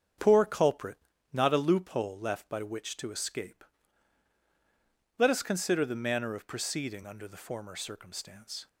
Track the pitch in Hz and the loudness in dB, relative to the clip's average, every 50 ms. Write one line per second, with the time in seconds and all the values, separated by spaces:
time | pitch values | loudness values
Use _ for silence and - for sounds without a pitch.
0 | _ _ _ _ - 214 214 214 208 208 - - 165 147 131 - - 98 - _ | _ _ _ _ 6 8 8 8 6 2 2 4 4 4 4 2 -10 -12 -12 _
1 | _ _ _ _ _ _ - 127 131 139 143 143 143 156 180 190 185 - - 127 | _ _ _ _ _ _ 0 2 4 4 4 4 4 4 2 2 2 -4 -4 -4
2 | 107 98 95 98 110 113 101 - - _ 113 107 104 104 110 110 - - - - | -4 -4 -6 -6 -4 -4 -4 -4 -6 _ -8 -6 -6 -6 -8 -8 -8 -10 -10 -10
3 | - 110 104 - - - - 127 98 95 _ _ - _ _ _ _ _ _ _ | -10 -10 -8 -8 -8 -6 -6 -8 -10 -10 _ _ -20 _ _ _ _ _ _ _
4 | _ _ _ _ _ _ _ _ _ _ _ _ _ _ _ _ _ _ _ _ | _ _ _ _ _ _ _ _ _ _ _ _ _ _ _ _ _ _ _ _
5 | _ _ _ - 233 262 262 - - - 202 180 - - 180 160 151 123 120 117 | _ _ _ 2 4 4 4 0 -2 -4 -4 -4 0 0 2 2 2 0 -2 -4
6 | 120 120 120 120 120 113 107 101 - - - 120 - - - 147 143 123 104 101 | -2 -2 0 0 -2 -4 -6 -8 -8 -10 -8 -6 -6 -4 -4 -4 -6 -6 -8 -10
7 | 95 101 104 107 104 98 101 - - - 123 110 107 101 92 - - - 104 - | -14 -16 -14 -14 -16 -16 -16 -18 -12 -10 -10 -10 -10 -12 -12 -12 -10 -10 -12 -14
8 | - 92 87 - - - 95 101 110 - - - - _ _ _ | -16 -14 -14 -14 -14 -14 -18 -20 -16 -14 -14 -14 -14 _ _ _